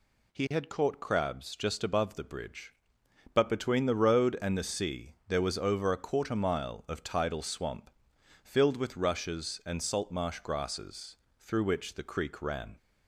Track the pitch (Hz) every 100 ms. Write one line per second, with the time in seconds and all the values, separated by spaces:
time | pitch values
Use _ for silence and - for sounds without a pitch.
0 | _ _ _ - 135 156 139 - 143 -
1 | - 92 69 65 - - 104 - 107 104
2 | 104 - - 65 57 - - _ _ _
3 | _ _ - - 110 110 - 123 131 110
4 | 110 117 123 - 98 95 87 - 90 62
5 | 62 - - 92 92 87 101 101 98 92
6 | - 139 139 113 95 82 64 55 - 82
7 | - 87 82 80 - - 80 64 - _
8 | _ _ _ - - 131 143 127 123 -
9 | 90 85 - 82 80 - 85 85 - 104
10 | 101 87 85 - - 73 69 - 50 -
11 | - - _ _ - 113 101 85 - -
12 | - - 76 - 73 69 55 53 _ _